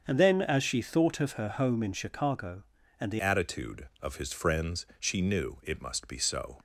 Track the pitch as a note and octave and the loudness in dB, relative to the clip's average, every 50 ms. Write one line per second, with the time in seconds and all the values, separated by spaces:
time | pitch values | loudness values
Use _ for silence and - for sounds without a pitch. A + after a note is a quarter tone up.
0 | _ - C#3 C3+ F3+ G3 F#3+ F#3 - - C#3+ C3+ C3 - - A#2+ A2 - - D#3+ | _ 0 4 6 8 8 8 6 4 4 2 2 2 2 0 0 -2 2 2 4
1 | E3 E3 - - D3 C3 - - G#2+ G#2 - - C3 B2+ A#2+ A2+ A2+ G2 F#2+ - | 4 4 2 0 -2 -2 -2 -4 -4 -4 0 0 2 2 2 2 0 -2 -2 -4
2 | - G#2 - - D3 C#3+ C3+ - - F2 F2+ F#2+ - _ _ _ _ _ _ _ | -6 -8 -4 -2 -2 -2 -2 -2 -6 -10 -10 -12 -16 _ _ _ _ _ _ _
3 | A#2+ G#2 G#2 A2 G2 G2 G2 F#2+ E2+ - - - B1 A1 G1+ A1 - - _ _ | -4 -4 -2 0 2 2 2 2 0 -2 -4 -8 -8 -8 -10 -12 -14 -18 _ _
4 | - D2 - - C#2+ - - - - E2+ D#2+ D#2+ E2 E2 F2 F2 - - - _ | -8 -8 -6 -6 -8 -8 -6 0 2 2 2 2 0 -2 -6 -6 -8 -12 -14 _
5 | - - - F#2+ F2+ G2 G2+ F2+ C2+ - - - - D#2 D2+ - - B1+ - - | -4 -2 0 0 2 2 2 0 -2 -4 -8 -10 -8 -8 -8 -6 -8 -8 -8 -8
6 | - - - - - - - C2 - A#1 C2 - | -8 -8 -6 -4 -4 -2 -2 -4 -6 -8 -12 -16